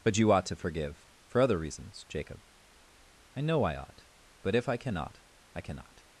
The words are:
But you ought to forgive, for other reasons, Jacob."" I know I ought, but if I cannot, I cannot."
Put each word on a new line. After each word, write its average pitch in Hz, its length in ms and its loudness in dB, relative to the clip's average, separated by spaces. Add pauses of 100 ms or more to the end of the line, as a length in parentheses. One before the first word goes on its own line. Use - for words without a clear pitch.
But 104 140 2
you 107 140 6
ought 92 160 6
to 95 80 -6
forgive, 78 520 -6 (200)
for 120 140 2
other 117 180 4
reasons, - 500 -10
Jacob."" - 320 -10 (920)
I 135 60 -6
know 151 220 2
I 80 120 0
ought, - 300 -14 (360)
but 95 140 0
if 120 120 2
I 127 80 0
cannot, 95 460 -6 (320)
I 87 80 -10
cannot." - 440 -14 (160)